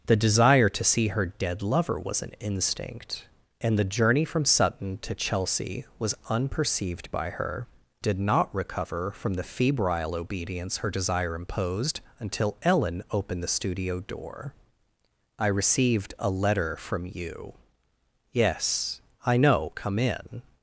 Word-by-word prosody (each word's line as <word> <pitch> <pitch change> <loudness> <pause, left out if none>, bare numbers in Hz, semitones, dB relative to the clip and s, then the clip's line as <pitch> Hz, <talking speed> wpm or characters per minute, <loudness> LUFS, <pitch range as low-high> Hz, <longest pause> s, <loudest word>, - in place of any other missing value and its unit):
The 115 - +7
desire 115 +2 +7
to - - -3
see 115 -2 +5
her 105 -3 -1
dead 90 -1 -4
lover 165 +13 +1
was - - -2
an - - -9
instinct, 100 -3 -3 0.3
and 115 -2 +1
the 105 - +4
journey 115 +9 +3
from 160 -1 -1
Sutton 100 -8 +4
to - - -6
Chelsea 95 -1 -1
was - - 0
unperceived 115 - -1
by - - -3
her, - - -6 0.3
did 100 -2 -1
not 100 +2 +2
recover 90 +4 -4
from 100 -1 -4
the 90 - -3
febrile 90 - 0
obedience 90 +1 -5
her 105 - -3
desire 90 -2 -1
imposed 95 - -3 0.2
until 105 0 -2
Ellen 135 - +2
opened 95 -4 -3
the - - -5
studio 90 -1 -1
door. 95 - -10 0.9
'I 105 - +3
received 105 +2 +3
a 100 - 0
letter 95 -3 0
from 85 - -5
you...' 90 -2 -10 0.8
'Yes, - - +1 0.3
I 120 0 +4
know, 140 +1 +5
come 105 +1 -3
in.' 125 0 -2
100 Hz, 140 wpm, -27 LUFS, 90-115 Hz, 0.9 s, The